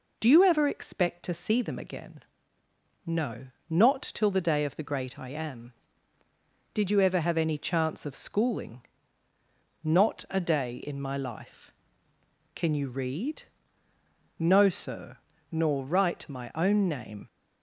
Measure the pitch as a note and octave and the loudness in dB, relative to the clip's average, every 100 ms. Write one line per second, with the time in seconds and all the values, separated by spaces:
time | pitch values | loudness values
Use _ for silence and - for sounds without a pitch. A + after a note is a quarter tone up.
0 | _ _ A3+ D#4 F#4+ D4+ D4 - - - | _ _ 6 8 8 4 2 -2 -10 -2
1 | F3 - - E3 - A#3 F#3 B2+ - A#2 | -2 -2 -6 -6 0 0 0 -6 -8 -10
2 | - D3 _ _ _ _ _ _ _ _ | -12 -18 _ _ _ _ _ _ _ _
3 | - E3 C3+ A2+ C3 _ _ E3 A#3 C4+ | -4 -2 -2 -6 -12 _ _ 4 4 4
4 | - - G#3 F#3+ E3 D3 D3 - C#3+ C#3 | -8 -2 0 0 0 0 -2 -6 -6 -6
5 | C3 - C3 D3+ D#3+ B2 A#2+ _ _ _ | -6 -8 -10 -8 -8 -8 -16 _ _ _
6 | _ _ _ _ _ _ _ - F#3+ G3+ | _ _ _ _ _ _ _ -2 2 4
7 | F#3+ F3 D#3+ D#3+ D#3+ D3+ - E3+ D#3+ - | 4 2 2 2 0 -2 0 0 0 -2
8 | D3+ - - - B3 E3 G2+ A#2+ _ _ | -8 -8 -4 0 0 -2 -6 -12 _ _
9 | _ _ _ _ _ _ _ _ D#3 E3 | _ _ _ _ _ _ _ _ 2 4
10 | A3 - - F#3+ E3+ D3+ B2 B2 - C#3 | 4 0 -4 -4 0 0 0 -6 -8 -6
11 | C#3 C#3 C3+ A2 - - - _ _ _ | -4 -2 -4 -6 -14 -20 -20 _ _ _
12 | _ _ _ _ _ - E3 D3+ C#3 B2 | _ _ _ _ _ -4 0 0 -2 -4
13 | B2+ D3 C4 D4+ - _ _ _ _ _ | -4 -4 -6 -8 -16 _ _ _ _ _
14 | _ _ _ _ E3 G3 G3+ - - G2+ | _ _ _ _ 4 6 6 2 -8 -8
15 | - B2 _ _ _ D#3+ D#3+ C#3 C3 F3+ | -12 -16 _ _ _ -2 0 0 0 2
16 | G3 - - C3+ B2 - F#3 G#3 F#3+ C3+ | 0 -2 -10 -10 -8 -2 2 2 2 -2
17 | A2 G#2 - _ _ _ | -8 -12 -14 _ _ _